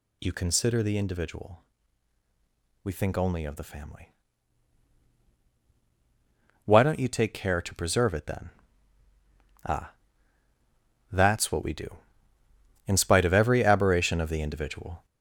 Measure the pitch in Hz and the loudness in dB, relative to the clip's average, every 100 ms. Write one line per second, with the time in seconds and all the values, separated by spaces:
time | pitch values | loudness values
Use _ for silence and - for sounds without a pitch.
0 | _ _ 92 - 90 - 120 117 104 104 | _ _ -8 -4 -2 0 0 0 -2 -2
1 | 101 87 80 - - 90 _ _ _ _ | -4 -6 -8 -10 -16 -20 _ _ _ _
2 | _ _ _ _ _ _ _ _ 98 92 | _ _ _ _ _ _ _ _ -10 -4
3 | 98 90 92 87 76 76 80 76 73 - | -2 0 -2 -2 -6 -10 -14 -14 -16 -18
4 | - _ _ _ _ _ _ _ _ _ | -20 _ _ _ _ _ _ _ _ _
5 | _ _ _ _ _ _ _ _ _ _ | _ _ _ _ _ _ _ _ _ _
6 | _ _ _ _ _ _ - 107 139 160 | _ _ _ _ _ _ 6 6 6 0
7 | 127 - 110 - 98 87 - - 82 120 | -4 -2 -2 -2 -2 -2 -4 -8 -4 0
8 | 120 80 - - 82 _ _ _ _ _ | 0 -2 -8 -12 -14 _ _ _ _ _
9 | _ _ _ _ _ _ - 76 80 _ | _ _ _ _ _ _ -6 -6 -8 _
10 | _ _ _ _ _ _ _ _ _ _ | _ _ _ _ _ _ _ _ _ _
11 | _ 92 98 110 - 78 82 78 - - | _ 4 4 4 -2 -2 -4 -8 -10 -14
12 | _ _ _ _ _ _ _ _ - 95 | _ _ _ _ _ _ _ _ -2 0
13 | - 95 85 95 113 123 104 101 98 87 | 6 4 6 4 4 4 4 4 4 2
14 | 85 85 80 80 76 76 73 - - 85 | 2 -2 -2 -4 -4 -6 -8 -10 -14 -16
15 | _ _ | _ _